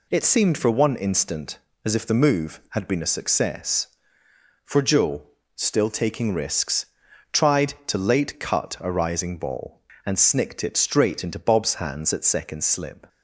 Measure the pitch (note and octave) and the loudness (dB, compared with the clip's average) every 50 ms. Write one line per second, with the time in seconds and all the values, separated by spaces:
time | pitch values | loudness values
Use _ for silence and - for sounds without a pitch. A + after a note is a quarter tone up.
0 | _ _ - E3+ - - - A#3 G#3+ F#3 D#3 - - A#2+ A2 A#2+ D3 D3 B2+ E2+ | _ _ -2 0 2 4 4 4 4 4 2 4 2 2 4 6 4 4 4 0
1 | G2 G2 F#2+ - - - E2+ D#2 D2 - - - _ _ _ _ _ A2 G#2+ A2+ | -2 0 0 0 -2 -2 -4 -6 -6 -10 -14 -16 _ _ _ _ _ 0 0 0
2 | - - A2+ A#2 D3 D3+ A2+ F2 D#2+ D#2 - - _ _ - A2+ F#2+ - G2 E2+ | 0 2 2 4 4 4 4 2 -2 -4 -8 -14 _ _ -6 -6 -2 -2 -4 -2
3 | D#2+ - - E2 - - - - A#2+ F#2 C#2+ - - - - - - _ _ _ | -2 -4 -4 -4 -2 -2 0 0 0 -2 -2 -6 -6 -4 -4 -4 -4 _ _ _
4 | _ _ _ _ _ _ _ _ _ _ _ _ _ - - C#3+ C3+ C#3 D3+ C3+ | _ _ _ _ _ _ _ _ _ _ _ _ _ 0 0 2 2 4 2 2
5 | F#2 D#2 C#2+ D2 - _ _ _ _ _ _ - - - - G#2+ G#2 A2+ - - | 2 0 -2 -8 -10 _ _ _ _ _ _ -6 -6 0 2 2 2 2 0 -2
6 | A#2 A2+ - - A2+ A2 F#2+ E2 C#2+ C#2+ - - - - - - - _ _ _ | -2 -2 -2 -2 -2 -2 -2 -2 -4 -2 -4 -4 -4 -2 -4 -4 -6 _ _ _
7 | _ _ - - _ _ - - D#3+ D3 C#3+ C#3+ C#3+ C#3 - - _ - - G2 | _ _ -20 -20 _ _ 0 2 4 4 4 4 2 0 -4 -10 _ -4 -2 0
8 | F#2+ G2+ A#2+ C#3 C#3+ - - - - - - E2 - - - - - F#2 F2+ F2 | 2 2 2 2 2 -2 -6 -10 -4 -2 -2 -2 -2 -4 -12 -6 -4 -2 0 0
9 | E2 E2+ E2+ E2+ F2+ F2 F2+ D#2+ - C#2 B1+ - - - _ _ _ _ - - | 0 0 -2 -2 -4 -4 -6 -6 -6 -6 -6 -6 -8 -12 _ _ _ _ -20 -10
10 | _ G2+ G2 - - - - C3+ A2 - - - - - - - - - - D3 | _ -4 0 2 2 2 2 0 -2 -2 -4 -6 -6 -4 -2 -2 -2 2 2 2
11 | C3 G2 - - - F2 D#2+ F2 - - A2 A2+ - - - - - D2 C2+ D2+ | 2 2 0 -4 -6 -6 -8 -2 2 4 4 4 4 0 -4 -4 -4 -6 -6 -4
12 | D#2 - - - - - - - - - - D2+ D2+ - - - E2+ C#2+ - - | -4 -2 -4 0 0 0 0 0 -4 -6 -8 -4 -2 -2 -2 -2 -4 -10 -12 -16
13 | - _ _ _ | -20 _ _ _